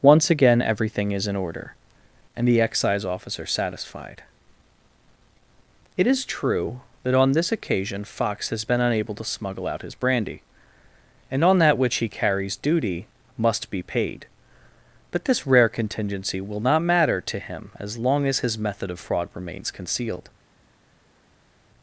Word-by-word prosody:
Once 150 +5 +9
again 125 -6 +6
everything 105 -2 -1
is 100 +1 -1
in 100 - -2
order, 90 -4 -6 0.6
and 120 +1 0
the 120 -1 +5
Excise 100 -3 +1
officer 90 0 -5
satisfied. - - -5 1.7
It 180 - +3
is 265 +1 +3
true 120 - -2 0.3
that 130 - 0
on 130 +1 +5
this 165 +7 +1
occasion 100 - -2
Fox 105 0 -3
has 110 -1 -3
been 120 +2 +1
unable 115 -3 +1
to 110 - -10
smuggle 95 -3 -5
out - - -5
his - - -11
brandy, 125 -4 0 0.9
and 135 +4 -1
on 185 +1 +7
that 155 -3 +6
which 125 -2 +2
he 115 - 0
carries 100 -1 -1
duty 110 - -1 0.3
must 115 0 +1
be 95 -3 -4
paid, - - -3 0.8
but 175 0 -3
this 250 - +1
rare 125 -3 +7
contingency 105 -4 -4
will 105 +2 -6
not 150 +7 +4
matter 170 -1 +3
to - - -5
him - - -11
as 105 +3 -7
long 135 +5 +1
as 135 -1 +2
his 115 -3 -1
method 105 -2 -4
of 90 - -9
fraud 85 0 -2
remains 85 -1 -7
concealed." 95 +3 -4
115 Hz, 150 wpm, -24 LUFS, 100-135 Hz, 1.7 s, Once